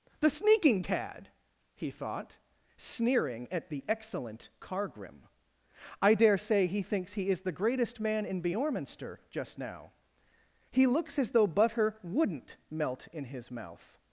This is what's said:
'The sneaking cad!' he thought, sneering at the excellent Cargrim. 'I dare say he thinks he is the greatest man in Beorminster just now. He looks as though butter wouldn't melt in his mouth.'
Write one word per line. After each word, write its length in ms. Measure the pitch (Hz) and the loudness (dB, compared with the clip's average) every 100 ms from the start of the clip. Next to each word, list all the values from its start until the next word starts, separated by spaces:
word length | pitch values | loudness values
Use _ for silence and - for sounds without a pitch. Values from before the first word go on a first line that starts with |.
| _ _ | _ _
'The 100 | 302 | 0
sneaking 540 | - 415 427 294 196 | 2 4 6 6 4
cad!' 480 | 180 165 104 - - _ _ _ _ | 0 -2 -4 -12 -18 _ _ _ _
he 160 | _ 147 | _ -8
thought, 460 | 131 120 107 110 - _ _ _ - | -6 -6 -6 -8 -20 _ _ _ -14
sneering 680 | - - 226 262 147 117 123 | -10 -2 2 2 0 -6 -6
at 180 | 180 - | -6 -4
the 140 | 143 - | -8 -2
excellent 600 | 214 - 170 120 110 - _ | -4 -4 -6 -6 -10 -16 _
Cargrim. 640 | - 190 196 107 90 71 - _ _ _ _ - - - | -8 -6 -6 -8 -14 -16 -20 _ _ _ _ -20 -20 2
'I 140 | 202 | 4
dare 220 | 214 220 196 | 8 6 6
say 300 | - 208 180 | 2 2 2
he 160 | 202 | 0
thinks 300 | 185 196 180 | -2 -4 -2
he 160 | - 185 | -4 0
is 120 | 185 | 0
the 120 | 185 | -2
greatest 460 | 160 214 254 233 - | -2 -2 0 -2 -2
man 260 | 214 214 | -2 -2
in 160 | 208 185 | -2 -2
Beorminster 760 | 170 190 302 226 139 - 117 87 _ | -2 0 -2 -2 -6 -10 -10 -10 _
just 280 | 156 131 - | -8 -8 -8
now. 340 | 123 87 78 _ _ _ _ _ _ _ _ | -8 -8 -16 _ _ _ _ _ _ _ _
He 140 | 254 | 4
looks 320 | 262 269 - - | 4 4 0 -2
as 140 | 247 | 2
though 160 | 233 208 | 4 4
butter 500 | 156 220 - 214 208 | 4 2 4 0 -2
wouldn't 540 | 175 208 285 147 - - _ | -4 0 0 -2 -10 -20 _
melt 380 | 156 147 127 - | -4 -2 -4 -8
in 140 | 160 | -10
his 240 | 127 131 113 | -8 -10 -10
mouth.' 500 | 120 92 87 - _ _ | -10 -10 -14 -20 _ _